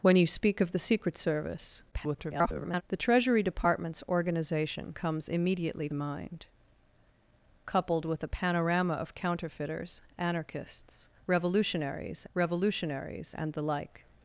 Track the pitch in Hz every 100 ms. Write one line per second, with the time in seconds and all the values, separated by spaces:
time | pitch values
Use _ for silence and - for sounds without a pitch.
0 | 185 185 170 - 214 196 175 175 - 220
1 | 180 - - 151 - - - - - -
2 | 151 143 160 143 170 156 - 180 - 190
3 | - 247 247 233 185 - 190 165 165 165
4 | - 175 175 165 160 156 156 - - 143
5 | 165 160 - 170 175 185 160 - 147 147
6 | 143 143 - 165 - _ _ _ _ _
7 | _ _ _ _ _ _ - 190 175 165
8 | 160 160 156 - 180 175 165 175 180 156
9 | - - 180 175 165 - 151 160 175 -
10 | - - 175 170 156 147 - - - -
11 | - _ - 175 175 196 208 170 139 -
12 | 90 - - 180 170 175 202 - 160 135
13 | - - 160 - 156 151 151 147 - -
14 | - -